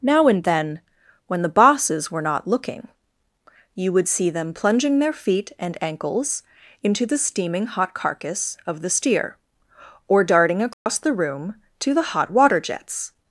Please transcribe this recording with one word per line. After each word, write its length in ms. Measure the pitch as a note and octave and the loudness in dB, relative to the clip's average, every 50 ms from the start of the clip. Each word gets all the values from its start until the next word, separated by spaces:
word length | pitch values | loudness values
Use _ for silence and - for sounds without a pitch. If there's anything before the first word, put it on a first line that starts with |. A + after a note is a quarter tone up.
Now 260 | C4 C4 D4 D#4 D#4+ | 2 4 4 6 6
and 160 | C4+ G#3+ F3+ E3 | 4 4 4 2
then, 380 | F3+ E3+ D#3+ D#3 D3+ D3+ - _ _ _ _ _ _ _ _ _ | 0 0 0 -2 -4 -8 -10 _ _ _ _ _ _ _ _ _
when 160 | _ F#3 F3 F3 | _ -4 -2 -2
the 120 | E3 - | 2 4
bosses 540 | G#3 A3+ C4+ D4 C4+ - - D#3+ D#3 D3 - | 6 6 6 6 4 -2 -4 -4 -4 -6 -6
were 140 | E3+ D#3+ D3+ | -6 -4 -2
not 240 | D#3 D3 - - | -2 -4 -2 -2
looking, 400 | F#3 A3+ B3+ - - - - - _ _ _ _ _ _ _ _ _ _ _ _ - _ _ _ _ _ | -2 -2 -2 -2 -8 -10 -12 -16 _ _ _ _ _ _ _ _ _ _ _ _ -20 _ _ _ _ _
you 180 | - F#3 F#3+ F3 | -4 -2 2 2
would 140 | F#3+ F3+ | 2 2
see 220 | - - - F#3 F3 | 2 -2 -2 -2 -2
them 240 | D3+ E3 D#3+ D#3+ D#3+ | -2 -2 -6 -6 -6
plunging 460 | - - G3+ G#3+ B3 C#4 C#4+ C#4+ C#4 | -2 0 2 2 2 2 2 2 2
their 140 | D4 D#4 D4+ | 2 0 -4
feet 380 | - - G#3+ F#3 F#3+ G#3 - - - | -4 -2 0 0 0 -2 -8 -12 -10
and 180 | F3+ F3 F3 - | -8 -8 -6 -6
ankles 640 | - D#3+ D#3 - - D3 - A3+ C#4+ - - - _ _ _ _ - - _ _ | -6 -6 -6 -6 -6 -4 -4 -2 -4 -4 -6 -8 _ _ _ _ -20 -20 _ _
into 240 | - G#3 G#3 - B3 | -2 -2 0 0 0
the 140 | A3 D4 C#4+ | -2 -2 -2
steaming 480 | - - - - F3+ E3+ E3+ F#3 A3 | -2 -4 -4 -4 -4 -2 -2 -4 -4
hot 260 | A#3+ - - F3+ - _ | -4 -2 -4 -4 -4 _
carcass 640 | - - D3+ - _ - D3 F#3 - - - - - _ | -6 -4 -4 -4 _ -8 -8 -6 -6 -8 -8 -10 -8 _
of 160 | - E3 D#3 | -8 -8 -6
the 80 | E3+ F3+ | -4 -4
steer, 480 | - - - C#4+ G#3+ E3 - - - _ _ _ _ _ _ _ _ - - - - - _ | -4 -2 0 0 0 0 -2 -4 -10 _ _ _ _ _ _ _ _ -20 -20 -20 -20 -20 _
or 160 | _ G3 G3 F#3+ | _ 4 4 4
darting 380 | E3+ F3+ E3+ E3+ E3 F3 F#3+ | 6 6 6 6 4 2 -2
across 360 | A3+ B3 - _ _ A3 - | -2 -4 -6 _ _ -6 -6
the 160 | - - D#4 C4+ | -2 -2 -2 -2
room 420 | F#3 E3 D3 C#3 C#3 D3+ F#3+ G#3+ _ _ _ _ _ | 0 -2 -4 -4 -8 -10 -12 -12 _ _ _ _ _
to 140 | - C4+ C#4 | -4 0 0
the 200 | E4 E4 - - | 0 -2 0 -2
hot 180 | D#3+ C#3 - | -2 -2 0
water 280 | F3+ B3 - F#3 F#3+ E3 | 4 4 4 4 4 0
jets. 520 | - - - - _ - - - - - _ _ _ _ | -2 -4 -10 -10 _ -12 -12 -10 -12 -12 _ _ _ _